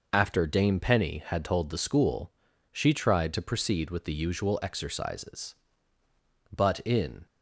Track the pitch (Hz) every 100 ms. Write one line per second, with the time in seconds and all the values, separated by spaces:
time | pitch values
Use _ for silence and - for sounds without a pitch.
0 | _ 101 101 92 82 98 101 92 - 120
1 | 82 - - 85 80 90 76 - - 143
2 | 101 60 - _ _ _ _ - 147 151
3 | - 92 80 90 - 117 - 90 78 87
4 | - 76 82 85 98 104 87 - - -
5 | - - - - - - _ _ _ _
6 | _ _ _ _ _ 95 98 90 110 117
7 | 76 50 - _